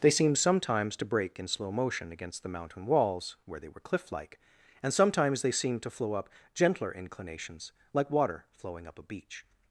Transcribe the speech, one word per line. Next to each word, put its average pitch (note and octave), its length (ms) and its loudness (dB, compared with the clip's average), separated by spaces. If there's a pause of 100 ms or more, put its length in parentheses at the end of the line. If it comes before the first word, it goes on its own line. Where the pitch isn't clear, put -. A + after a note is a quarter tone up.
They D3 80 10
seemed D3 300 4
sometimes A2+ 580 2
to A#2 80 -4
break G2+ 340 -2
in F#2+ 80 -8
slow G2 240 -4
motion A2+ 400 -2
against F2+ 320 -10
the F#2+ 60 -6
mountain F2 380 -8
walls A2 580 2
where D#2+ 140 -8
they D#2 100 -12
were - 100 -16
cliff - 320 -4
like, D#2 280 -10 (440)
and C3+ 100 0
sometimes D#3+ 480 4
they C3 100 2
seemed A#2+ 320 -2
to A#2 80 -6
flow G#2+ 220 -4
up G2 140 -4 (280)
gentler E3+ 360 2
inclinations F2 800 -12 (220)
like C#3+ 160 2
water C3+ 420 0
flowing E2+ 360 -10
up D2+ 100 -16
a D2+ 60 -16
beach. - 420 -12 (240)